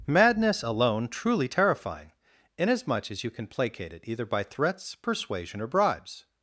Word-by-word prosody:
Madness 215 - +6
alone 115 0 +1
truly 225 - 0
terrifying, 125 - 0 0.4
inasmuch 240 - 0
as 100 - -6
you - - -2
can 115 -1 -10
placate 100 -7 -4
it 85 +4 -18
either 115 +1 -4
by 100 -1 -1
threats, 175 - -3
persuasion, 100 - -5
or 110 - -5
bribes. 195 - 0
120 Hz, 150 wpm, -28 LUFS, -, 0.4 s, Madness